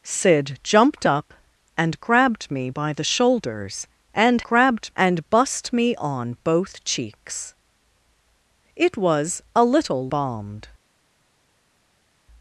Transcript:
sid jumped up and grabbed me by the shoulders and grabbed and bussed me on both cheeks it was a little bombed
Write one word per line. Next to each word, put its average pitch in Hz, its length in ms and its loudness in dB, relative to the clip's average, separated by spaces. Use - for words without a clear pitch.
sid 143 600 0
jumped 233 420 2
up 151 260 0
and 165 220 -2
grabbed 240 500 0
me 131 200 -4
by 147 240 -4
the 151 100 -6
shoulders 139 840 -2
and 233 280 2
grabbed 240 540 0
and 180 340 0
bussed - 440 0
me 240 220 0
on 120 480 -6
both 170 400 -2
cheeks - 720 -10
it 349 200 0
was 165 460 0
a 233 100 6
little 180 460 0
bombed 113 600 -6